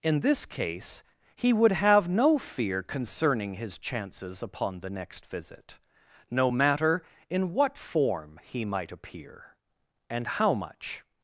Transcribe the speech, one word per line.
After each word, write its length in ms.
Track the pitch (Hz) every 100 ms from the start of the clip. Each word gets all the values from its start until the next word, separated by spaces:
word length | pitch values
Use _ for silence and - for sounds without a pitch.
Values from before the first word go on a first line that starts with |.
In 180 | 160 151
this 240 | 233 294
case 580 | - - 90 87 - - _ _ _
he 180 | - 247
would 180 | 220 226
have 360 | 180 202 208 175
no 300 | 190 285 302
fear 440 | - - 104 95
concerning 720 | - 139 123 - 156 123 101
his 220 | 95 113 -
chances 640 | - 120 98 - 95 92
upon 360 | 110 - 107 92
the 100 | 95
next 360 | 98 87 -
visit, 540 | - 90 82 - - - _ _ _ - _
no 200 | 123 131
matter 520 | 123 143 147 156 175 - _ _
in 240 | 185 185
what 240 | 190 277 -
form 600 | - 165 131 87 76 78
he 220 | - 123 107
might 260 | 98 85
appear. 640 | 90 - 87 139 90 - _ _ _ _ _ _
And 180 | 117 117
how 280 | - 214
much 500 | 117 80 - - - _ _